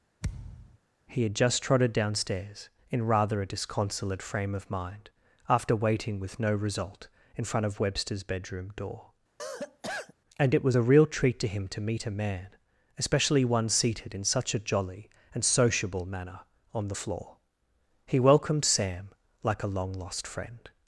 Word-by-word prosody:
He 125 - -2
had 110 -3 -1
just 125 +2 +3
trotted 125 -3 +4
downstairs 105 -2 -2 0.2
in 120 -4 -1
rather 105 -2 +3
a 100 - -3
disconsolate 100 0 -4
frame 100 -2 -4
of 100 0 -8
mind 95 +2 -8 0.4
after 120 0 +3
waiting 110 -2 -1
with 95 +4 -10
no 105 -3 +1
result 105 -1 -4 0.3
in 120 - -5
front 110 0 -1
of 105 -1 -4
Webster's 100 +1 -2
bedroom 95 0 -8
door, - - -10 1.2
and 145 -1 +3
it 155 - +4
was 130 -2 +4
a 125 - +5
real 145 +6 +9
treat 135 -5 0
to - - +1
him 95 -1 -6
to 110 - -7
meet 115 +2 -4
a - - -3
man, 100 -2 -5 0.5
especially 140 -4 +3
one 115 -2 +1
seated 110 -2 +2
in 100 +1 -8
such 125 +4 +2
a - - +1
jolly 100 0 -3 0.3
and 120 - -1
sociable 105 -7 +3
manner 95 -1 -10 0.3
on 105 -3 -4
the 100 - -6
floor. - - -7 0.7
He 135 - +2
welcomed 145 +3 +6
Sam 95 -2 +2 0.3
like 105 -2 -1
a 105 -2 -3
long 95 0 -4
lost 90 -2 -7
friend. 120 -1 -11
105 Hz, 160 wpm, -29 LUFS, 100-120 Hz, 1.2 s, real